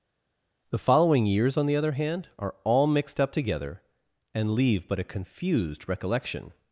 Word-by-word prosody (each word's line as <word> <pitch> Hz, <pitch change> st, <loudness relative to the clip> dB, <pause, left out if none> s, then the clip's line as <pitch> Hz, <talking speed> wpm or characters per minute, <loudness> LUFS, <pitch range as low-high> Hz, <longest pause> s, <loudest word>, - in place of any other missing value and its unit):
The -, -, -2 dB
following 155 Hz, -8 st, +5 dB
years 115 Hz, +8 st, +2 dB
on 145 Hz, -, +2 dB
the 145 Hz, -, +2 dB
other 155 Hz, +1 st, +1 dB
hand 155 Hz, +5 st, -3 dB
are 100 Hz, -1 st, -5 dB
all 130 Hz, +7 st, +4 dB
mixed 145 Hz, -1 st, 0 dB
up 135 Hz, 0 st, 0 dB
together, 70 Hz, -, -4 dB, 0.5 s
and 110 Hz, -1 st, -1 dB
leave 115 Hz, -3 st, +2 dB
but 100 Hz, -2 st, -3 dB
a -, -, -4 dB
confused 95 Hz, -, -4 dB
recollection. -, -, -4 dB
135 Hz, 160 wpm, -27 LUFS, 105-150 Hz, 0.5 s, following